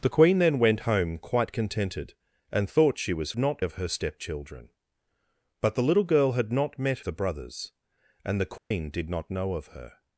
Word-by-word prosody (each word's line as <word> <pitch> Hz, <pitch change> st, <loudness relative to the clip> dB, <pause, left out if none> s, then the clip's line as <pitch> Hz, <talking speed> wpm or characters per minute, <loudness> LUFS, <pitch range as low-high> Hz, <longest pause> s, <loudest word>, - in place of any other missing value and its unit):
The 130 Hz, -, +2 dB
Queen 165 Hz, +6 st, +7 dB
then 165 Hz, -5 st, +5 dB
went 110 Hz, -3 st, +4 dB
home 90 Hz, -7 st, 0 dB
quite 120 Hz, +5 st, 0 dB
contented, 105 Hz, -4 st, -4 dB, 0.4 s
and 100 Hz, -1 st, 0 dB
thought 155 Hz, -3 st, +5 dB
she 90 Hz, -, -2 dB
was 80 Hz, -2 st, -4 dB
not 140 Hz, -4 st, 0 dB
of 90 Hz, -4 st, -2 dB
her 90 Hz, -2 st, -5 dB
stepchildren; 70 Hz, -7 st, -6 dB, 0.9 s
but 110 Hz, -, +1 dB
the 125 Hz, -, +1 dB
little 180 Hz, +10 st, +4 dB
girl 145 Hz, -6 st, +4 dB
had 120 Hz, -3 st, -1 dB
not 140 Hz, +3 st, -1 dB
met 130 Hz, -1 st, -1 dB
the 90 Hz, -, -4 dB
brothers, 80 Hz, -9 st, -6 dB, 0.5 s
and 100 Hz, 0 st, -2 dB
the 95 Hz, -, +1 dB
Queen 85 Hz, -8 st, -6 dB
did 85 Hz, +2 st, -6 dB
not 85 Hz, -1 st, -5 dB
know 95 Hz, 0 st, -3 dB
of -, -, -6 dB
her. 60 Hz, -1 st, -17 dB
105 Hz, 190 wpm, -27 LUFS, 85-135 Hz, 0.9 s, Queen